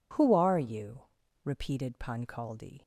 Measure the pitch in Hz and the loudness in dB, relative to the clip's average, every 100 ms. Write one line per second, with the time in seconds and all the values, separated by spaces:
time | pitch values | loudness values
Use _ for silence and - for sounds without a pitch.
0 | _ - 285 185 185 180 123 110 104 127 | _ 2 6 6 6 4 0 -6 -10 -14
1 | _ _ _ _ 147 139 - 135 131 - | _ _ _ _ -6 -6 -4 -4 -4 -8
2 | - 117 120 - 117 113 110 135 | -8 -6 -8 -8 -10 -10 -14 -18